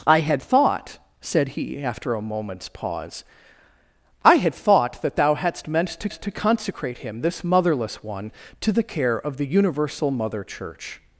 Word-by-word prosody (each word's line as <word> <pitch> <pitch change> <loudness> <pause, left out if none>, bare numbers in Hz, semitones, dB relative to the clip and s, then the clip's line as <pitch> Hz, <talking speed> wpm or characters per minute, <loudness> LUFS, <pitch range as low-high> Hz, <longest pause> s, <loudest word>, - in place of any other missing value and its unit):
I 155 +1 +8
had 150 -3 +1
thought," 265 - +2 0.2
said 145 -6 0
he, 140 +1 -6
after 120 -1 -3
a 110 - -4
moment's 105 -4 -7
pause, - - -8 1.0
"I - - +11
had - - +2
thought - - +3
that - - -3
thou 150 +1 +5
hadst 175 0 -3
meant 165 +3 +1
to 205 - -5
to 200 - -7
consecrate 210 - -1
him 115 -2 -9
this 170 +1 -2
motherless 175 -10 +1
one 105 0 -8 0.3
to 220 - +2
the 230 +2 +2
care 125 - -1
of 145 -2 -6
the 145 - -1
Universal 150 -4 +1
Mother 110 -5 -3
Church." - - -11
145 Hz, 165 wpm, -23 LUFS, 115-175 Hz, 1.0 s, I